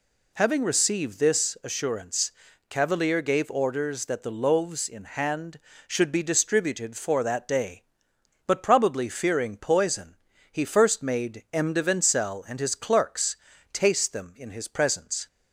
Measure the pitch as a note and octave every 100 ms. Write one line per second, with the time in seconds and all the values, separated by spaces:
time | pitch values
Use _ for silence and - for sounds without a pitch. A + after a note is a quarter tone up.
0 | _ _ _ - A3 D4 A3 - - G#3
1 | C3+ F#2+ D3+ D3+ - - B2 - C#3 A2
2 | F2+ - - _ - _ _ C#3 D3+ F3+
3 | D#3+ E3 C#3+ C#3+ C#3 C3+ C3+ C3 D3 C3+
4 | - B2 A#2+ A2 C3 D#3+ E3+ D#3+ - A2+
5 | F#2 - D3 D3+ E3 D#3+ _ - - -
6 | E3 E3 D#3+ D#3+ - G#3+ E3+ A#2+ A2+ A#2
7 | - C#3+ A#2 A#2+ - C3+ G2+ F2 _ _
8 | _ _ _ _ - F#3 - B3 G#3 C3
9 | A#2+ - F3 D#3 A#2+ G#2 - E3+ G3 G#2+
10 | E2 _ _ _ _ - C#3 G#3 A3 -
11 | C3+ B2 A#2+ A2 _ D#3+ D#3+ E3 D#3+ F#3+
12 | - C3 G2+ G2 G#2 B2 C#3 - - A3
13 | - - - - _ - _ - G3+ F3+
14 | - G#2+ F2+ G#2 A#2 G#2+ - - D3 G2
15 | - - - _ _